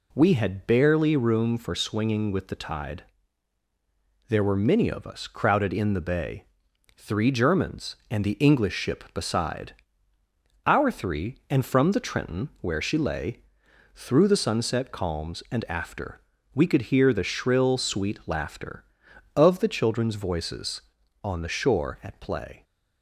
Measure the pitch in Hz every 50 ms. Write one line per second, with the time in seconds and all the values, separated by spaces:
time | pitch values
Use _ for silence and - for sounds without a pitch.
0 | _ _ _ 131 151 196 180 113 110 92 95 98 - - 113 123 143 151 156 156
1 | 160 151 160 139 120 117 113 110 113 117 117 117 - - 87 - - - - 107
2 | 110 110 107 107 107 104 95 95 - - - _ - - - 73 73 69 76 -
3 | - _ _ _ _ _ _ _ _ _ _ _ _ _ _ _ _ _ _ _
4 | _ _ _ _ _ _ 113 104 98 101 98 98 101 123 190 240 185 87 - -
5 | - - - - - - _ - - 110 101 104 101 95 - 104 104 104 101 92
6 | 78 90 87 87 76 52 57 - _ _ _ _ _ _ _ _ _ _ _ _
7 | - - 110 104 107 131 139 113 120 143 190 170 98 - - - - - - _
8 | _ _ - 110 101 104 104 - 151 143 147 120 104 92 - - - - - -
9 | - - _ 98 - - - 95 82 76 - - 50 - - _ _ _ _ _
10 | _ _ _ _ _ _ _ _ _ _ _ _ _ 147 180 254 302 254 - -
11 | - 95 76 73 85 113 135 _ _ _ 143 131 123 - - 131 135 180 202 240
12 | - - - - - - - 90 127 - _ _ - 90 80 78 - - - 156
13 | 147 92 71 67 69 98 120 _ _ _ _ _ _ _ _ _ _ _ _ -
14 | - - 123 143 196 202 202 196 - 123 107 113 117 - - 120 104 - - -
15 | 95 85 78 76 78 82 85 - - - 127 117 - - 87 85 78 - - -
16 | - - - _ _ _ _ _ _ _ _ 123 165 170 - 147 113 - 139 131
17 | 131 135 117 101 87 - - - - 127 123 131 131 131 131 123 - - - 104
18 | 98 101 107 - _ - 82 78 73 73 - - - - - - _ _ _ _
19 | _ - - - _ _ _ 139 147 185 185 185 - 220 - - - 113 107 117
20 | 117 113 104 104 101 92 90 82 - - 64 52 - - - - _ _ _ _
21 | _ _ _ _ - 104 90 82 82 85 - - - 135 113 87 71 67 - -
22 | - 98 - _ - - 92 73 - - - - _ _ _ _ _ _ _ _